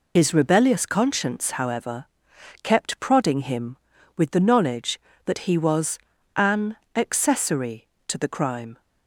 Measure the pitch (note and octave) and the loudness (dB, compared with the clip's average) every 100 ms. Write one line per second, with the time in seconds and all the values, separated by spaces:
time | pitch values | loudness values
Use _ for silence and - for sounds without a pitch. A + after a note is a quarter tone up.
0 | _ F3 D#3 D#3+ C3+ F#3 C4 G#3+ - F#3+ | _ 2 4 2 4 4 4 2 -2 0
1 | C4 - C#3 A#2+ - - B2+ A#2+ A#2+ A#2+ | 0 0 -6 -6 -8 -4 -4 -4 -6 -10
2 | - _ _ _ - - - A3 - - | -12 _ _ _ -20 -16 0 0 0 -10
3 | - C4 G3+ C#3 C3+ A#2+ A#2+ C3 _ _ | 2 2 4 -2 -2 -6 -6 -12 _ _
4 | _ - D#3+ F3+ F#3+ A#3+ D#3 A#2+ - - | _ -2 0 2 4 4 2 -2 -8 -10
5 | _ _ - F3+ - E3+ D#3+ D#3 D#3 - | _ _ -6 -4 0 0 2 0 -2 -8
6 | _ _ _ - G3+ G#3 G#3 A3 _ A#3 | _ _ _ -2 0 0 -4 -8 _ -4
7 | A#3+ - - C4 - C#3+ B2 A2+ _ _ | -4 -2 0 0 -2 -2 -4 -10 _ _
8 | - - D3 - C#3+ A#2+ A#2 A2+ _ _ | -12 -6 -6 -2 -4 -4 -10 -18 _ _